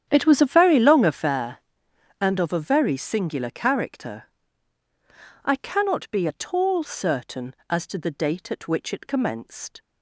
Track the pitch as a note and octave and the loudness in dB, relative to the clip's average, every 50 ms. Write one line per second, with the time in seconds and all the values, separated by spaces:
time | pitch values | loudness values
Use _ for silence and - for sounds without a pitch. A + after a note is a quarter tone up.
0 | _ _ - C#4+ - D#4 D4 - D4 B3+ - E4+ F4+ F#4 D#4+ B3+ A3 C4+ D#4 D4 | _ _ 0 2 6 4 4 4 4 4 6 6 6 6 6 6 6 6 6 6
1 | G#3+ D#3+ - - - D3 C#3 C3 A#2+ A#2 B2 _ _ _ _ _ _ _ _ _ | 4 2 0 0 -2 -2 -2 -2 -4 -6 -10 _ _ _ _ _ _ _ _ _
2 | _ _ _ _ G3+ F#3+ F#3+ F#3 F3 D#3+ - E3 D#3 - C4+ D4+ D4 - C#3 C3 | _ _ _ _ -2 0 0 0 -2 -2 -2 -4 -2 0 0 2 2 0 -2 -4
3 | - - - G#3+ F#3+ D#3 D#3 C3 B2 A#2+ _ - - B3 C#4 B3 D3+ - - _ | -4 -4 -4 -4 -2 -2 -4 -4 -6 -6 _ -2 -2 0 0 0 -4 -6 -10 _
4 | - A#2+ G#2 A2 - _ _ _ _ _ _ _ _ _ _ _ _ _ _ _ | -12 -12 -12 -12 -16 _ _ _ _ _ _ _ _ _ _ _ _ _ _ _
5 | _ _ _ - - - - _ _ - C#4 - - - - G4 G4+ G4+ F4+ - | _ _ _ -20 -20 -20 -20 _ _ -4 -4 -4 -6 -4 -2 -2 0 0 -2 -4
6 | - _ - G3 F3 D#3+ - _ - - - F4+ F#4 F#4+ F#4+ F4 D4+ - - - | -6 _ -4 -2 -2 -2 -4 _ -10 -4 -2 -2 0 0 0 -2 -4 -6 -10 -6
7 | - F3+ D3 B2 - - - C3 B2 B2+ - _ _ _ E3+ F3 - - - F3 | -4 -2 -2 -4 -6 -10 -12 -10 -10 -10 -14 _ _ _ -4 -4 -4 -6 -10 -6
8 | - F3 D3 - D#3+ D3 D#3+ F#3 _ - - _ - - D#3+ - - - - - | -6 -6 -4 -2 -4 -4 -4 -6 _ -10 -10 _ -4 -4 -4 -4 -4 -8 -10 -10
9 | - - - C4 B3 D#3 A2+ A2+ G2 _ - - - - _ - _ _ _ _ | -8 -6 -4 -2 -2 -2 -4 -6 -12 _ -18 -16 -16 -16 _ -20 _ _ _ _